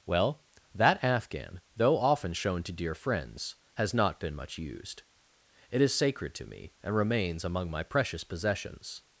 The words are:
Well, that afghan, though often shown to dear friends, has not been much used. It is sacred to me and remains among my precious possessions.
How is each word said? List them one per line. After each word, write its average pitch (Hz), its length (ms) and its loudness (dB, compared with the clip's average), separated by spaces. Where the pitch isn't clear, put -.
Well, 98 380 2
that 135 300 4
afghan, 90 580 -2
though 127 220 6
often 120 360 2
shown 87 300 0
to - 80 -8
dear 85 240 -4
friends, 73 600 -4
has 104 180 0
not 104 260 2
been 78 160 -4
much - 220 -10
used. - 460 -10
It 127 120 2
is 139 120 4
sacred 139 420 0
to - 100 -10
me 50 280 -14
and 104 120 -2
remains 104 500 2
among 87 260 -2
my 80 120 -4
precious 123 400 0
possessions. - 800 -4